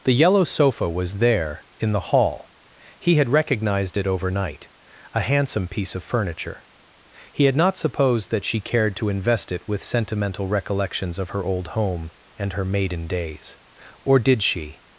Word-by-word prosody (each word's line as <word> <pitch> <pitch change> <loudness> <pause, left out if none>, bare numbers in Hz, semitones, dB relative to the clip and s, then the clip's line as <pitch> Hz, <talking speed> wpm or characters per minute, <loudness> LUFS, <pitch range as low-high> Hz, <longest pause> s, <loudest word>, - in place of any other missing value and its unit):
The 130 - +4
yellow 180 +9 +6
sofa 140 - +2
was 90 +3 -2
there, 105 -11 +1
in 110 -1 0
the 100 -3 -2
hall, - - +2 0.5
he 175 -1 +3
had 145 -5 +3
recognized 110 - +1
it 100 -1 -1
overnight, 95 -4 -3 0.4
a - - +1
handsome 135 -8 +1
piece 95 -1 -1
of 95 - -6
furniture. 95 -6 -4 0.7
He 145 - +2
had 135 -1 +4
not 180 +5 +3
supposed 130 -9 +1
that 110 -3 -1
she 110 -2 0
cared 110 -2 0
to 105 0 -2
invest 100 +2 +1
it 90 0 -6
with 105 -1 -3
sentimental 105 -4 -1
recollections 100 -2 -2
of 95 - -5
her 100 -2 -3
old 90 -1 -3
home 90 -6 -3 0.3
and 100 -2 -4
her 95 0 -3
maiden 95 -4 -2
days. 85 -4 -5 0.5
Or 135 -1 +6
did 125 -2 +3
she 80 -6 -1
100 Hz, 170 wpm, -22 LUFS, 95-120 Hz, 0.7 s, yellow